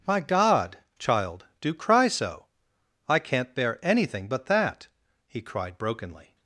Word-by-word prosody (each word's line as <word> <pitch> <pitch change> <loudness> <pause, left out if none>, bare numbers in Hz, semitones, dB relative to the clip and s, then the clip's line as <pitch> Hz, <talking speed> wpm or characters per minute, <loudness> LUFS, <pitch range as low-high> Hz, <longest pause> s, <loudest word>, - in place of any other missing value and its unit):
"My 200 +1 +2
God! 195 +5 +3 0.2
child, 90 -3 -1 0.2
do 150 - -2
cry 230 +9 +5
so. 230 - -4 0.6
I - - +4
can't 125 -1 -3
bear 120 -3 -1
anything 175 - +1
but 130 +3 -5
that," 205 0 +1 0.4
he - - -10
cried 90 0 -8
brokenly. 105 -7 -8
130 Hz, 140 wpm, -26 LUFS, -, 0.6 s, cry